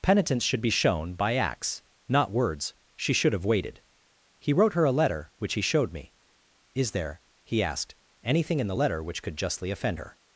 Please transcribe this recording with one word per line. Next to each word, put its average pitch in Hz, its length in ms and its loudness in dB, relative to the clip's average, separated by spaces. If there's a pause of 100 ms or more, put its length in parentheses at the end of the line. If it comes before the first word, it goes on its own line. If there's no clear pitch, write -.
Penitence 185 400 4
should 117 180 0
be 117 100 2
shown 87 420 2
by 104 220 0
acts, - 480 -4 (260)
not 131 220 2
words: 98 420 -2 (220)
she - 180 -2
should 143 200 2
have 92 120 -4
waited.' 98 360 0 (580)
He - 140 -2
wrote 196 200 4
her 165 100 2
a 139 80 4
letter, 107 460 0
which - 160 -6
he 104 80 -2
showed 113 320 0
me. - 180 -10 (640)
'Is 127 180 -2
there,' 78 300 -4 (220)
he 110 180 0
asked, 76 320 -4 (300)
'anything 156 360 0
in 123 80 0
the 95 80 -2
letter 98 300 -2
which 82 180 -8
could 80 140 -8
justly 92 340 -4
offend 95 300 -4
her?' - 200 -14 (180)